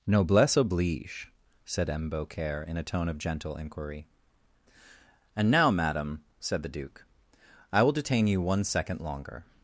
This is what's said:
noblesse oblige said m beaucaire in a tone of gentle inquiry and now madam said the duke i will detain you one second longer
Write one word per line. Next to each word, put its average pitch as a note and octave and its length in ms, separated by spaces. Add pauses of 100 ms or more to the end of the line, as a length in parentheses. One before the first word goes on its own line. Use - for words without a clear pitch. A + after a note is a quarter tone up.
noblesse G2+ 500
oblige F2+ 720 (340)
said E2+ 240
m D#2 200
beaucaire D2+ 540
in E2 140
a E2 60
tone E2+ 240
of D#2+ 100
gentle D#2+ 380
inquiry D2+ 520 (1300)
and G#2+ 160
now D#3 200
madam D2+ 520 (160)
said E2 220
the D2+ 60
duke C#2 380 (680)
i G#2 100
will C#3 100
detain C3 360
you F#2+ 140
one F#2+ 220
second F2 360
longer C#2 460 (180)